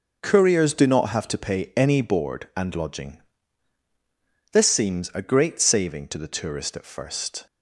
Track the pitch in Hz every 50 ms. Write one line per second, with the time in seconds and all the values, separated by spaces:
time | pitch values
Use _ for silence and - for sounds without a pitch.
0 | _ _ _ _ - - - 202 190 185 180 165 156 147 - - 143 131 131 127
1 | - 104 104 110 - - - - - - 98 95 92 - _ 117 131 143 143 139
2 | 120 - 101 87 76 67 64 65 - _ _ 95 92 92 - 85 80 73 - -
3 | 69 71 76 _ _ _ _ _ _ _ _ _ _ _ _ _ _ _ _ _
4 | _ _ _ _ _ _ _ _ _ _ - 208 214 - - - 110 98 92 87
5 | 87 - - 95 98 - 127 135 156 170 - - - - - 104 92 85 78 73
6 | 71 - - 78 78 78 - - - 82 73 71 69 - - - - - - -
7 | 67 - - - - - - - - _ _ _